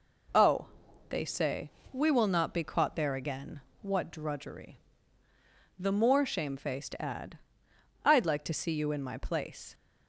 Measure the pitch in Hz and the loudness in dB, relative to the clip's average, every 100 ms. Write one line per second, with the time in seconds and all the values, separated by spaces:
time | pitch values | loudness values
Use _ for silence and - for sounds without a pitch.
0 | _ _ - 214 190 143 - - - - | _ _ 2 6 6 6 -4 -20 -20 -20
1 | - 160 156 - 156 87 151 - - 254 | -6 -4 -4 0 0 0 -8 -16 -12 0
2 | 311 269 208 180 160 170 160 - 151 - | 2 4 4 2 0 -2 -2 0 0 0
3 | 151 135 135 135 139 143 - _ 196 196 | -2 -2 -4 -6 -8 -14 -16 _ -2 -2
4 | 165 165 151 147 - 87 - - _ _ | -2 -6 -6 -6 -8 -12 -14 -20 _ _
5 | _ _ _ _ _ _ _ - 190 202 | _ _ _ _ _ _ _ -6 -2 2
6 | 233 269 277 - 147 139 147 131 - - | 4 4 2 -2 -4 -4 -4 -6 -8 -6
7 | 147 - - 160 - _ _ _ _ _ | -6 -6 -10 -14 -20 _ _ _ _ _
8 | - 294 175 147 - 156 - 156 151 147 | 4 4 4 -2 -2 -4 -2 -2 0 -2
9 | 131 113 - 165 - - - - _ _ | -4 -6 -2 -2 -4 -12 -18 -20 _ _